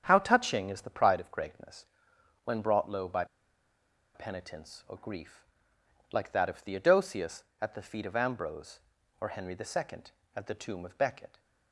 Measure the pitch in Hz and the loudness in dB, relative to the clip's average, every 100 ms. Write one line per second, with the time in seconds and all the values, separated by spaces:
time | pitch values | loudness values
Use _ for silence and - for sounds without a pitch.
0 | - 190 196 240 - 110 95 98 - - | 6 6 8 4 4 -2 -2 -8 -10 4
1 | 107 90 87 - 76 - - - - _ | 4 6 -2 -8 -8 -10 -20 -20 -20 _
2 | _ _ _ _ - 113 107 104 - 101 | _ _ _ _ -6 -2 4 4 4 -4
3 | 92 90 87 _ _ _ _ _ _ _ | -2 -2 -4 _ _ _ _ _ _ _
4 | _ - 110 92 - 80 78 - - 95 | _ -14 -10 -10 -10 -16 -16 -20 -16 -14
5 | - 95 76 - _ _ _ _ _ _ | -10 -10 -12 -20 _ _ _ _ _ _
6 | _ 110 95 98 90 87 - 95 165 190 | _ -4 0 0 0 -2 -8 2 6 6
7 | 190 101 82 - _ _ 107 - - 110 | 4 -6 -6 -8 _ _ -8 -8 -10 -8
8 | 98 113 127 117 80 78 - - _ _ | -4 -2 -2 -2 -8 -8 -14 -20 _ _
9 | _ _ 104 - 92 92 - 175 156 - | _ _ -8 -6 -8 -8 -4 -4 -6 -12
10 | - _ _ - 101 101 - 95 90 - | -18 _ _ -12 -8 -10 -8 -10 -10 -2
11 | 139 - - _ _ _ _ | -2 -2 -20 _ _ _ _